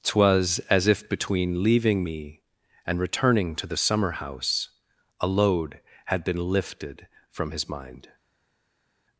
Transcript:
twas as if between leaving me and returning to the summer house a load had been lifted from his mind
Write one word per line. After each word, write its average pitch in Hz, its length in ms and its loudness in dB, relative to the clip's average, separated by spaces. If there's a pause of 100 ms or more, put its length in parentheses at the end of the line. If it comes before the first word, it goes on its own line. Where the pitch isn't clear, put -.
twas 95 560 4 (100)
as 95 180 4
if 104 200 2
between 90 540 -2
leaving 107 460 2
me 78 380 -8 (440)
and 87 140 -2
returning 92 560 2
to - 100 -6
the 82 120 -6
summer 104 340 0
house - 580 -6 (500)
a 92 80 0
load 95 520 2 (260)
had 87 180 -2
been 87 140 -2
lifted 87 720 -4 (240)
from 78 200 -6
his 80 200 -8
mind 65 400 -12 (1080)